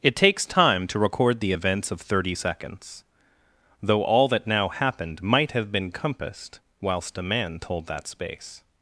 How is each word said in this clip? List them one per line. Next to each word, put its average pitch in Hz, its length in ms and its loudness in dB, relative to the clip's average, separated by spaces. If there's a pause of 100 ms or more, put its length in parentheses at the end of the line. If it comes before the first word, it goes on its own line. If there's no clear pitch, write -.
It 143 140 4
takes 196 320 4
time 104 400 4
to 104 120 -2
record 117 400 2
the 101 140 0
events 95 400 0
of 104 80 -6
thirty 92 340 -2
seconds, - 720 -8 (800)
though 104 220 2
all 127 240 4
that 120 180 0
now 104 220 2
happened 87 560 -4
might 131 280 2
have 107 200 -2
been 95 200 -2
compassed - 680 -8 (200)
whilst 92 380 -4
a 90 60 -6
man 90 340 -4
told 82 300 -6
that 78 180 -8
space. - 560 -12 (200)